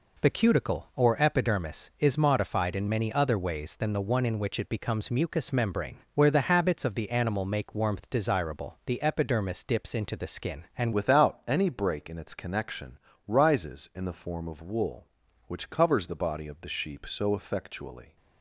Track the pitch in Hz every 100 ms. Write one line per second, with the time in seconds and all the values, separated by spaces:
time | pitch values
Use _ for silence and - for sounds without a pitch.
0 | _ _ 196 - 233 160 - 80 - -
1 | 120 113 151 - 117 101 80 - - _
2 | 147 139 151 131 98 101 90 95 101 110
3 | 110 139 139 107 90 78 76 - 110 104
4 | 98 123 120 110 101 - 101 110 - 110
5 | - 120 165 165 - 127 110 90 76 -
6 | _ - 147 139 - 180 170 170 127 104
7 | 107 120 117 101 95 104 - 107 110 98
8 | - 120 104 92 82 76 73 - - 123
9 | 151 - 127 117 95 90 - 113 - 117
10 | 104 101 - - 92 73 - - 117 104
11 | - 143 135 - - 147 190 123 98 78
12 | - 82 78 - 90 98 107 - 64 65
13 | _ _ - 120 156 135 80 64 - 92
14 | 92 87 90 85 82 78 85 113 92 62
15 | _ _ _ _ _ 90 - - 165 127
16 | 85 80 87 76 76 73 85 - 76 71
17 | - - 104 101 - 98 - - 67 60
18 | 69 _ _ _